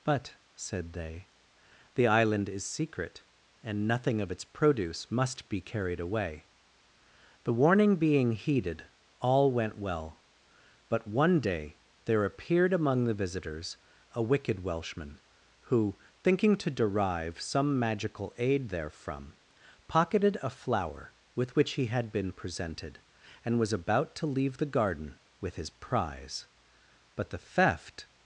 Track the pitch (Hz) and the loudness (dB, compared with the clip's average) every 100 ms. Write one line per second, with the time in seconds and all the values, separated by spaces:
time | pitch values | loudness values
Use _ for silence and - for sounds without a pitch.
0 | - 143 - - _ - - 95 85 87 | 0 0 -2 -20 _ -16 -8 -6 -6 -8
1 | 80 82 - _ _ _ _ - _ - | -8 -10 -16 _ _ _ _ -20 _ 2
2 | 117 110 110 104 98 98 - - 160 - | 4 6 4 2 -2 -6 -8 -6 -6 -4
3 | 85 - _ _ _ _ 113 104 107 120 | -8 -10 _ _ _ _ -6 -2 0 0
4 | 131 110 92 90 - - 151 127 85 - | 0 0 -2 -6 -10 2 4 4 -2 -6
5 | - 117 131 - - 98 - 110 92 85 | -4 0 0 -4 -6 -6 -4 -4 -4 -4
6 | 87 110 92 76 _ _ _ _ _ _ | -4 -4 -4 -8 _ _ _ _ _ _
7 | _ _ - _ - 117 147 196 208 185 | _ _ -20 _ -2 4 6 8 6 4
8 | 156 143 123 110 - 135 87 80 - _ | 4 4 4 2 0 0 0 -8 -12 _
9 | _ _ 127 135 139 120 110 104 101 85 | _ _ 2 4 4 4 0 -2 -4 -4
10 | 80 - _ _ _ _ - _ _ 113 | -6 -14 _ _ _ _ -20 _ _ -4
11 | 107 110 165 175 110 85 76 - _ _ | -2 2 4 4 2 -2 -6 -14 _ _
12 | - 110 98 - - 170 180 185 151 127 | 0 2 2 -4 -2 2 2 2 2 2
13 | 120 104 92 90 85 78 87 - _ _ | 0 0 -4 -4 -8 -10 -10 -14 _ _
14 | _ 120 113 135 131 98 90 82 - - | _ -6 0 0 0 -4 -4 -4 -6 -10
15 | 73 73 _ _ _ _ - 123 107 - | -12 -14 _ _ _ _ 0 2 2 -4
16 | - _ 185 190 214 202 170 127 110 101 | -20 _ 0 4 4 2 0 0 0 2
17 | 98 85 82 82 - 139 143 135 117 107 | 0 0 -4 -8 -4 0 0 0 0 -2
18 | 107 - 98 - 123 139 123 87 76 - | -6 -6 -10 -4 0 0 -2 -6 -6 -8
19 | - 71 69 - _ _ - - - 160 | -10 -10 -12 -20 _ _ -20 -20 0 0
20 | 170 208 202 196 131 - - 110 82 71 | 2 2 2 0 -6 -6 -2 -2 -2 -8
21 | - _ _ - 127 - 139 - 123 110 | -16 _ _ -4 0 2 2 0 0 -2
22 | 113 104 95 - 95 - 85 80 78 - | -2 -2 -4 -6 -10 -6 -8 -8 -12 -16
23 | _ _ - - 120 117 110 104 87 113 | _ _ -20 -10 -2 0 2 0 0 0
24 | - - 156 131 135 131 151 131 104 76 | 0 -4 -4 0 -2 -2 -2 2 0 0
25 | 76 - _ _ 95 - 80 _ - 120 | -8 -12 _ _ -8 -6 -10 _ -2 -2
26 | 82 69 67 - - _ _ _ _ _ | -2 -6 -12 -14 -14 _ _ _ _ _
27 | _ - 101 87 - - 180 80 - - | _ -8 -6 -8 -4 2 2 2 -10 -20
28 | - _ | -20 _